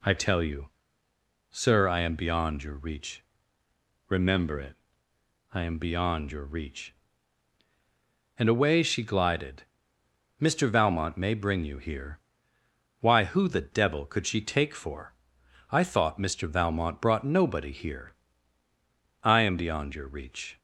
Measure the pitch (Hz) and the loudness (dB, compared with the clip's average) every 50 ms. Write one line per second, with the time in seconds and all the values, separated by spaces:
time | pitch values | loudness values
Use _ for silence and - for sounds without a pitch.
0 | - 101 95 - - - 95 87 85 78 71 69 69 - _ _ _ _ _ _ | 2 0 0 2 2 2 2 2 2 -2 -4 -6 -10 -14 _ _ _ _ _ _
1 | _ _ _ _ _ _ _ _ _ _ - - - 127 117 104 98 92 87 87 | _ _ _ _ _ _ _ _ _ _ -10 -2 2 4 6 6 6 4 2 2
2 | 87 85 82 78 82 82 82 85 82 80 76 71 73 76 73 73 78 82 78 71 | 0 0 -2 -2 -2 0 0 0 0 0 -4 -4 -8 -10 -12 -8 -8 -8 -8 -8
3 | - - - - _ _ _ _ _ _ _ _ _ _ _ _ _ _ _ _ | -10 -12 -14 -14 _ _ _ _ _ _ _ _ _ _ _ _ _ _ _ _
4 | _ _ 98 92 92 92 95 92 85 78 76 71 69 69 - _ _ _ _ _ | _ _ 0 2 4 4 4 2 0 -2 -4 -6 -8 -10 -16 _ _ _ _ _
5 | _ _ _ _ _ _ _ _ _ _ - 95 87 85 82 78 82 85 82 87 | _ _ _ _ _ _ _ _ _ _ -6 -4 -4 -2 -4 -4 -4 -2 -2 0
6 | 90 87 85 78 76 71 73 73 71 69 76 85 76 67 - - - - _ _ | 0 0 0 -2 -4 -6 -8 -10 -10 -8 -8 -8 -8 -8 -12 -14 -16 -16 _ _
7 | _ _ _ _ _ _ _ _ _ _ _ _ _ _ _ _ _ _ _ _ | _ _ _ _ _ _ _ _ _ _ _ _ _ _ _ _ _ _ _ _
8 | _ _ _ _ _ _ _ - 117 110 117 120 143 147 160 170 160 - - - | _ _ _ _ _ _ _ 2 4 4 4 4 4 4 4 2 2 0 -2 -4
9 | 113 - 101 98 90 87 87 80 - 67 67 - - _ _ _ _ _ _ _ | -4 -2 0 2 2 2 0 -2 -6 -10 -12 -16 -20 _ _ _ _ _ _ _
10 | _ _ _ _ _ _ _ _ 151 156 151 - 143 120 104 117 107 104 87 80 | _ _ _ _ _ _ _ _ 0 0 2 2 0 2 4 4 4 4 2 0
11 | 78 82 80 92 92 104 113 107 98 101 98 90 80 73 69 67 - 82 76 67 | -2 -4 -4 -2 -2 -2 -2 -2 -2 -2 -2 -2 -2 -4 -8 -8 -8 -8 -8 -8
12 | 65 76 76 - _ _ _ _ _ _ _ _ _ _ _ _ _ _ _ _ | -10 -12 -14 -16 _ _ _ _ _ _ _ _ _ _ _ _ _ _ _ _
13 | - 113 120 113 101 90 - 185 196 90 - 90 73 - _ 110 104 92 78 73 | 2 4 6 6 4 2 0 0 0 2 0 -2 -4 -2 _ 2 2 2 2 -4
14 | 73 - - 104 92 - - 110 104 - - 139 151 147 - - - - 71 - | -8 -4 -4 -4 -4 -2 -4 -4 -4 0 0 0 0 0 -4 -10 -10 -10 -10 -10
15 | - - _ _ _ _ _ _ _ _ _ - _ _ - 151 185 - - - | -14 -18 _ _ _ _ _ _ _ _ _ -20 _ _ 0 0 0 2 2 2
16 | 82 78 - - 98 92 - - - 87 80 87 85 85 80 80 82 82 78 - | 2 2 0 -2 -4 -4 -2 -4 -6 -2 0 2 2 2 2 0 -2 -2 -2 0
17 | - 117 110 107 - 139 156 190 185 131 - 73 69 71 69 - - 80 67 64 | 2 2 2 2 0 0 2 2 2 2 0 -4 -6 -8 -12 -8 -8 -8 -8 -8
18 | - - _ _ _ _ _ _ _ _ _ _ _ _ _ _ _ _ _ _ | -14 -18 _ _ _ _ _ _ _ _ _ _ _ _ _ _ _ _ _ _
19 | _ _ _ _ - 113 110 113 110 101 92 87 87 82 80 78 73 69 - 76 | _ _ _ _ 4 6 6 6 6 4 2 0 0 -2 -2 -4 -4 -6 -8 -10
20 | 69 67 67 73 65 65 - - - - - _ | -12 -10 -10 -12 -12 -12 -14 -14 -14 -14 -16 _